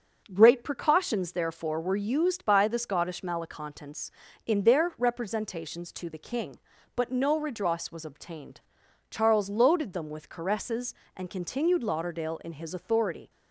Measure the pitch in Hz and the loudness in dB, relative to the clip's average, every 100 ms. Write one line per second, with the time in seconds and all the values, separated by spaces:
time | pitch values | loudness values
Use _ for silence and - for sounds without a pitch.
0 | _ _ - 185 226 262 - 269 - 320 | _ _ -8 8 8 8 -2 0 4 4
1 | 370 208 175 180 165 - 160 156 170 202 | 2 -2 -2 -2 -4 -4 -4 -2 -2 -2
2 | 202 277 349 - - 202 208 233 - 185 | 0 0 0 0 2 4 4 0 -2 -2
3 | 175 180 180 170 165 - 151 - 147 156 | -2 -4 -4 -4 -6 -8 -10 -10 -14 -12
4 | - _ - - - 208 196 269 339 - | -14 _ -20 -12 -2 2 4 4 2 0
5 | 240 233 208 220 220 170 160 170 175 - | -2 0 -6 -4 -4 -8 -8 -10 -10 -10
6 | 170 151 - 196 160 127 _ _ _ - | -10 -10 -6 -6 -6 -10 _ _ _ -4
7 | 240 254 277 311 294 220 196 170 - 165 | -2 0 2 0 -2 -2 -2 -2 -6 -10
8 | 156 143 - 160 131 - _ _ _ _ | -12 -14 -12 -12 -12 -18 _ _ _ _
9 | _ - 220 214 196 208 254 339 226 175 | _ 0 2 4 2 4 4 4 0 -6
10 | 156 151 - - 175 208 - 226 247 - | -6 -10 -12 -8 -4 -4 -2 -6 -6 -14
11 | _ - 180 185 170 269 330 359 226 160 | _ -12 -8 -6 -6 -2 0 0 0 -2
12 | 175 165 160 165 165 151 160 170 - 226 | -4 -4 -4 -6 -8 -10 -10 -10 0 0
13 | 208 147 117 _ _ | 0 -4 -14 _ _